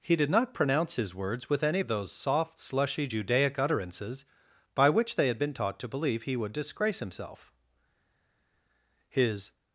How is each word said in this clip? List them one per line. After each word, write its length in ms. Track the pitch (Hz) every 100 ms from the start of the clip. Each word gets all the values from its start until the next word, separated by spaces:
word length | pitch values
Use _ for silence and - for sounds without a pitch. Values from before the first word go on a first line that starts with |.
He 140 | -
did 160 | 165 143
not 240 | 196 247
pronounce 400 | - 139 139 165
his 180 | - 101
words 340 | 92 95 120 -
with 160 | 143
any 160 | 151 180
of 120 | 135
those 240 | 107 98
soft 480 | - 139 147 160 -
slushy 480 | - 131 139 - 139
Judaic 520 | 110 98 123 139 139
utterances 680 | 143 131 90 - 101 131 - _ _ _ _
by 160 | - 143
which 240 | 170 233
they 120 | - 139
had 120 | 110
been 160 | 147
taught 240 | 139 98 -
to 100 | 117
believe 340 | 135 156 113
he 140 | - 123
would 160 | 107
disgrace 460 | 131 143 - 214 -
himself. 520 | 101 - 90 - - _ _ _ _ _ _ _ _ _ _ _ _ _ _ _ _
His 480 | 135 120 104 - _ _